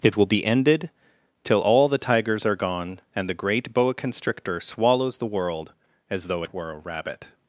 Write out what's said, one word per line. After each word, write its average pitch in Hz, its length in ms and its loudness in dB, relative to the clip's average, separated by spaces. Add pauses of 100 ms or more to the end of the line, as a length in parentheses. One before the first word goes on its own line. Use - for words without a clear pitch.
It 110 160 6
will 104 80 6
be 101 180 2
ended 147 460 2 (540)
till 107 160 2
all 117 300 4
the 139 100 0
tigers 113 480 0
are 104 100 2
gone 90 440 -4 (140)
and 95 140 -4
the 92 60 -4
Great 110 400 -2
Boa 123 200 2
Constrictor 110 680 -6
swallows 127 580 0
the 120 80 -4
world 87 480 -4 (360)
as 90 180 -4
though 87 160 -2
it 82 140 -8
were 82 180 -8
a 76 80 -12
rabbit. 80 500 -10 (200)